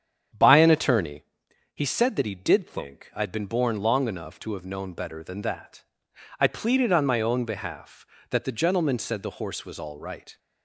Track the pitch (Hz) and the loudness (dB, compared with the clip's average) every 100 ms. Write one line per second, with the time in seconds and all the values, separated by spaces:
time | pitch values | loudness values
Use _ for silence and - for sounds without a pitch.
0 | _ _ _ 104 117 147 160 160 - 117 | _ _ _ 4 8 8 8 4 4 2
1 | 80 71 _ _ _ _ _ - 143 - | 0 -8 _ _ _ _ _ -6 -6 0
2 | 254 190 117 95 92 202 170 - 71 69 | 0 0 -4 -2 2 2 2 -8 -8 -16
3 | - 104 104 107 101 117 123 107 110 131 | -16 -6 -4 -4 -4 0 0 0 2 2
4 | 127 92 78 - 113 101 92 95 95 87 | 0 -4 -10 -10 -8 -6 -6 -6 -6 -8
5 | 87 80 80 95 107 92 - - _ _ | -8 -8 -8 -6 -4 -6 -12 -20 _ _
6 | _ - - - 139 - 226 254 240 175 | _ -20 -20 0 0 0 -2 0 2 2
7 | 139 120 110 123 117 95 92 76 - - | 2 2 2 0 -2 -4 -6 -10 -16 -20
8 | _ - _ 123 - 113 165 185 156 123 | _ -20 _ -4 -4 -2 0 2 0 -2
9 | - 107 101 - 101 - 92 82 78 73 | -4 -6 -6 -6 -8 -8 -12 -10 -10 -8
10 | 85 85 - - _ _ | -10 -10 -14 -20 _ _